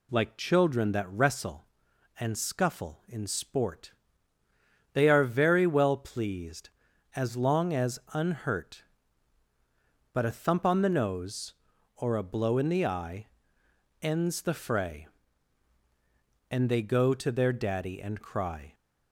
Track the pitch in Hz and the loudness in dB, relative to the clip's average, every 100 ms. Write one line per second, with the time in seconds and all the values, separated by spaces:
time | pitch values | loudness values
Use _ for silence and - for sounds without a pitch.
0 | _ 117 107 - - 175 175 120 107 101 | _ 0 0 -6 2 4 4 2 0 0
1 | 92 98 139 - 95 73 _ _ _ _ | -4 2 2 2 -8 -10 _ _ _ _
2 | _ - 117 110 - - 185 - 87 76 | _ -8 -6 -4 -6 0 -2 -2 -12 -12
3 | - 117 101 - - 139 110 - - _ | -12 -8 -6 -6 -4 -2 -2 -4 -20 _
4 | _ _ _ _ _ _ _ _ _ 139 | _ _ _ _ _ _ _ _ _ 4
5 | 151 147 131 117 156 175 180 143 143 135 | 6 6 4 2 4 4 4 4 4 2
6 | - 123 107 92 82 85 - _ _ _ | -4 -4 -4 -4 -10 -14 -20 _ _ _
7 | _ - 127 120 127 156 175 143 123 127 | _ -6 -4 0 2 2 2 0 0 -4
8 | - 151 170 151 - 95 - - _ _ | -8 -2 -2 -2 -4 -4 -6 -20 _ _
9 | _ _ _ _ _ _ _ _ _ _ | _ _ _ _ _ _ _ _ _ _
10 | _ 127 117 - - 175 185 185 196 175 | _ -2 -2 -2 0 2 2 2 4 2
11 | 104 92 90 - - _ _ _ _ - | 0 -2 -6 -10 -14 _ _ _ _ -6
12 | 120 113 90 110 113 123 151 180 147 90 | -2 -2 -2 -2 2 2 2 0 0 -2
13 | 85 92 110 _ _ _ _ _ _ _ | -6 -10 -14 _ _ _ _ _ _ _
14 | 156 160 175 165 - 160 - 110 90 76 | -2 0 -2 -2 -4 -6 -2 -2 -2 -8
15 | 76 _ _ _ _ _ _ _ _ _ | -18 _ _ _ _ _ _ _ _ _
16 | _ _ _ _ _ 127 123 120 107 123 | _ _ _ _ _ 0 2 2 2 2
17 | 127 131 147 120 127 123 104 95 92 95 | 2 2 -2 0 0 0 -2 -2 -6 -8
18 | 101 104 - 110 90 80 71 _ _ _ | -8 -10 -6 -4 -4 -6 -14 _ _ _
19 | _ | _